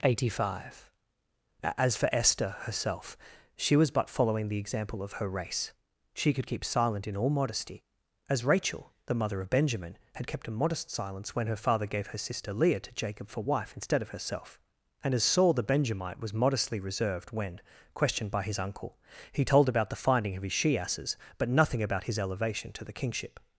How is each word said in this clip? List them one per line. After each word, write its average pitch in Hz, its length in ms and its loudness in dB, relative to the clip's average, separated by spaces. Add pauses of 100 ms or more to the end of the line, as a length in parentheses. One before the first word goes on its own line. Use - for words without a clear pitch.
Eighty 117 460 2
five, - 400 -12 (720)
As 123 340 0
for - 160 2
Esther 107 500 2
herself, - 540 -4 (400)
she - 200 2
was 151 160 6
but - 180 0
following 110 400 2
the 104 80 0
example 104 460 -4
of 98 100 -10
her 101 160 -4
race. - 440 -4 (420)
She - 180 2
could 123 140 -2
keep - 180 -4
silent 117 400 0
in 101 100 -4
all 107 140 2
modesty, 139 540 -2 (440)
as 131 160 0
Rachel, - 500 0 (120)
the - 80 0
mother 107 280 0
of 92 100 -4
Benjamin, 120 480 2 (160)
had 123 100 -6
kept - 220 -6
a 117 40 -4
modest 143 380 -2
silence 98 460 -6
when 117 100 2
her 113 100 0
father 107 300 2
gave 104 220 -2
her - 100 -8
sister - 340 -6
Leah 117 280 4
to - 140 -12
Jacob 107 360 -6
for 110 140 -6
wife 117 340 -2
instead - 240 0
of 113 100 -4
herself, - 480 -8 (460)
and 131 100 2
as 117 80 2
Saul 180 300 6
the 123 100 2
Benjamite 110 600 0
was 107 100 -6
modestly 117 480 2
reserved 95 520 -2
when, 101 280 -4 (320)
questioned 117 400 0
by 101 120 0
his 101 140 -4
uncle, - 380 -6 (380)
he 139 100 2
told 139 240 8
about 113 220 0
the - 60 -4
finding 107 380 2
of 95 100 -4
his 95 100 -4
she 147 240 2
asses, 85 400 -6 (200)
but 120 120 0
nothing 127 320 4
about 101 220 -2
his 107 140 -2
elevation 101 540 -2
to - 140 -10
the 101 80 -12
kingship. - 440 -6 (220)